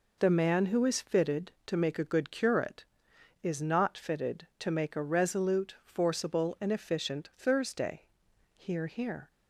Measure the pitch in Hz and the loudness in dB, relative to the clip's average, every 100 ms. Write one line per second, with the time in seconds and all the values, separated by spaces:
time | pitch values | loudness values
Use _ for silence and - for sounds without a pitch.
0 | _ _ 190 170 165 175 190 233 254 - | _ _ 4 4 4 2 2 2 2 0
1 | - 196 147 147 180 _ - 175 165 156 | 2 2 2 -2 -6 _ -4 0 0 0
2 | 151 165 143 - 226 214 - - - _ | 0 0 -2 -2 2 2 -2 -10 -20 _
3 | _ _ - _ 180 143 156 165 196 - | _ _ -20 _ -4 -2 0 2 2 -2
4 | - 151 127 - - _ 185 160 151 156 | -6 -4 -4 -6 -14 _ -4 -2 -2 -4
5 | 147 165 180 196 190 190 190 - _ - | 0 0 2 0 0 0 -2 -12 _ 0
6 | 175 160 165 165 165 - 202 214 - 156 | 0 0 -2 0 0 -2 -4 -4 -2 -4
7 | - 143 - _ - 269 254 - 113 - | -2 -6 -10 _ 0 0 -2 -4 -4 -4
8 | _ _ _ _ _ _ - 170 160 - | _ _ _ _ _ _ -6 -4 -4 -6
9 | 247 156 - _ | -6 -8 -12 _